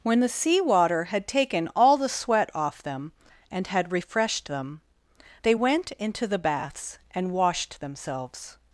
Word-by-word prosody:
When 230 +1 +4
the 250 0 +3
sea 320 +9 +3
water 170 - +4
had 200 +2 -3
taken 235 -12 +1
all 260 +6 +8
the 270 -2 -1
sweat 225 -4 +1
off 150 -2 -3
them, 145 +1 -8 0.4
and 185 0 -5
had 180 -1 -1
refreshed 185 +5 -1
them, 140 +2 -8 0.6
they 225 0 +5
went 260 +9 +1
into 215 +3 -4
the 200 -1 -1
baths 155 -3 -4
and 180 0 -3
washed 180 -1 0
themselves. 140 -3 -9
185 Hz, 160 wpm, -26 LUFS, 160-230 Hz, 0.6 s, all